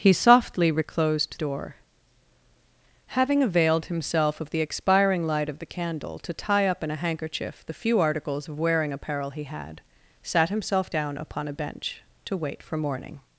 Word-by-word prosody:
He 195 -2 +8
softly 230 -7 +6
reclosed 155 0 0
door. 140 -2 -5 1.3
Having 275 +2 +2
availed 165 -8 +3
himself 160 -2 0
of 155 - -6
the 160 - -2
expiring 190 +3 +3
light 150 -1 0
of 150 0 -7
the 170 - -9
candle 155 - -6
to - - -5
tie 205 +3 +2
up 180 -3 -1
in 155 - -2
a 155 - -4
handkerchief 160 -1 -4
the 160 - -7
few 225 +3 +2
articles 150 -2 -1
of 150 0 -9
wearing 160 -2 +2
apparel 140 0 -4
he 150 +2 -8
had, 80 - -10 0.4
sat 165 -1 +2
himself 195 -2 -1
down 150 -3 -2
upon 150 -1 -6
a 145 - -5
bench, 150 +1 -6 0.3
to 195 - -3
wait 155 -6 -5
for 160 - -6
morning. 145 0 -5
160 Hz, 170 wpm, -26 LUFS, 150-175 Hz, 1.3 s, He